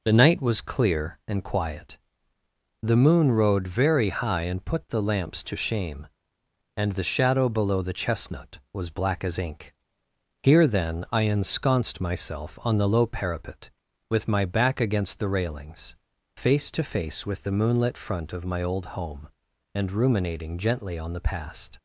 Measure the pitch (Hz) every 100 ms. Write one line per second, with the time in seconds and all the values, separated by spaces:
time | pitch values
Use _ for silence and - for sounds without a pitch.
0 | 110 110 139 170 127 113 - - 110 78
1 | 78 - - 101 - 98 82 76 - -
2 | _ _ _ _ _ _ _ _ 110 117
3 | 139 170 147 113 104 98 92 87 147 156
4 | 104 - 117 87 85 92 - 160 - 117
5 | 104 101 87 - - - - 110 87 71
6 | 73 _ _ _ _ _ _ - 104 95
7 | 92 - 131 131 131 110 101 95 90 -
8 | - 110 - 82 - - _ 101 87 -
9 | 95 87 92 87 85 80 - _ _ _
10 | _ _ _ _ 131 160 156 101 82 82
11 | - 113 107 104 95 - 139 127 - -
12 | - 107 - 73 76 - 117 107 101 113
13 | 120 - 92 80 - - - _ _ _
14 | _ 110 - 101 95 104 127 - 110 104
15 | 98 - 101 95 87 73 76 - - -
16 | _ _ _ - 123 143 - - 151 104
17 | 80 - 101 98 101 101 110 120 120 -
18 | - 90 82 90 90 90 90 95 90 -
19 | 82 71 76 _ _ _ _ 101 95 101
20 | 127 107 90 82 82 85 104 123 98 85
21 | 80 87 - 90 73 - - -